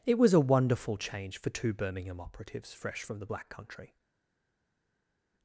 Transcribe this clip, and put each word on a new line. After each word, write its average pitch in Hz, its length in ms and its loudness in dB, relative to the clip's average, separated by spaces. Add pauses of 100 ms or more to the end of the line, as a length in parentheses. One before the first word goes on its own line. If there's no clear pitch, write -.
It 233 140 2
was 226 160 8
a 175 60 10
wonderful 127 580 2
change 98 400 -8
for - 140 -4
two 110 220 -2
Birmingham 92 460 -6
operatives - 540 -12
fresh - 300 -10
from 104 160 -10
the - 80 -10
Black - 240 -8
Country. - 460 -16 (1500)